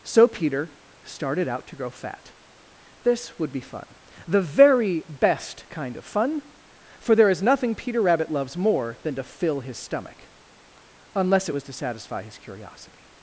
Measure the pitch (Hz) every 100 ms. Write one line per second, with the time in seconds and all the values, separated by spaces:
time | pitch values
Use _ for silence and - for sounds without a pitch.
0 | - 226 233 - 156 135 165 - - -
1 | - - 143 160 151 123 - 135 123 -
2 | 110 - - - - - - - - -
3 | 240 240 - - 151 131 - 104 - -
4 | - - - 196 170 170 285 254 214 165
5 | - 139 202 143 - - - - 131 120
6 | - 202 254 311 - - - - - -
7 | - 220 208 165 202 269 240 220 - 233
8 | 190 165 156 147 131 165 202 165 117 113
9 | 156 135 127 - 170 143 123 120 - 147
10 | 90 - - - - - - - - -
11 | - 196 185 190 185 143 135 131 135 113
12 | - 110 104 - - 101 107 - - -
13 | - -